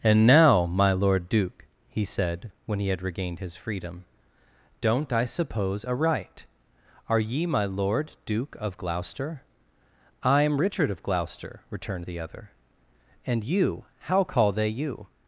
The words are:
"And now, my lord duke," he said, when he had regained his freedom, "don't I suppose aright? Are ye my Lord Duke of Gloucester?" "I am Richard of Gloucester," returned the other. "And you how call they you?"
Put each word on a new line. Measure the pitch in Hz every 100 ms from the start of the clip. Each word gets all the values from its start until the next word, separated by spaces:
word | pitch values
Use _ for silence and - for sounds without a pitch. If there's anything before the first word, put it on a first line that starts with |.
"And | 110 107
now, | 110 147 160 98
my | 87 90 98
lord | 95 98 95 87
duke," | 110 92 - - _ _
he | -
said, | 104 - 87 87 104 _
when | - 101
he | 98
had | 92
regained | 92 90 90 85
his | 90
freedom, | - - 101 85 87 - _ _ _ _ _ _ _
"don't | 110 120 151
I | 113
suppose | 123 - 165 110 98 104
aright? | 123 127 160 127 92 - - _ _ _ _ - -
Are | 113
ye | 110 131
my | 175 131
Lord | 101 95 98 120 156 -
Duke | - 107 135 -
of | 107 -
Gloucester?" | 87 87 90 - 143 156 _ _ _ _ _ _ _ _
"I | 127 139
am | 147 143
Richard | 190 - 135
of | 95
Gloucester," | - 90 85 - - - _
returned | 101 - 92
the | 87 85
other. | 80 - 104 _ _ _ _ _ _ _ -
"And | 120
you | 107 190 135 87 - _
how | - 190
call | 190 127 107
they | 98 107
you?" | 110 151 - - _